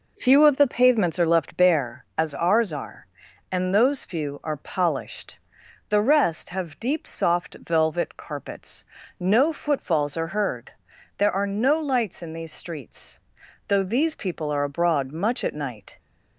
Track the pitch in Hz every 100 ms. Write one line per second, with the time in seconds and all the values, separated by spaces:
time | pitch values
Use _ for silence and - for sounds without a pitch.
0 | _ _ - 277 302 277 285 - 254 226
1 | 175 170 160 165 - - 180 160 123 127
2 | _ - 160 - 170 220 208 147 107 -
3 | - _ - _ _ 185 185 196 254 285
4 | - 170 147 143 - 151 - - 180 135
5 | 107 - - - _ _ - - _ 208
6 | 220 302 190 156 - 190 170 - 240 311
7 | - - 185 175 - - 135 165 160 160
8 | 160 - - 143 - - - - - -
9 | - _ 185 214 311 302 - 285 - 160
10 | 147 165 165 196 196 123 - _ _ -
11 | - - 202 196 196 202 247 320 294 254
12 | 220 - 165 165 165 - - 156 - -
13 | - - _ _ - - - 202 190 240
14 | 320 - 190 - 151 147 143 143 175 151
15 | 135 156 202 247 196 151 135 107 - -
16 | _ _ _